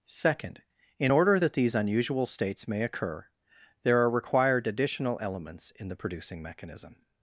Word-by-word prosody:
Second, - - -1 0.4
in 130 - +2
order 180 +8 +6
that 170 -4 +2
these 120 -3 +2
unusual 120 +5 0
states 95 -2 -3
may 105 0 -2
occur, 115 - -5 0.6
there 120 -1 +5
are 120 0 +4
required 130 +1 +2
additional 125 +1 -1
elements 90 -5 -7
in 100 - -12
the 90 - -9
producing 90 -4 -6
mechanism. 80 +1 -15
120 Hz, 150 wpm, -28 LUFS, 100-130 Hz, 0.6 s, order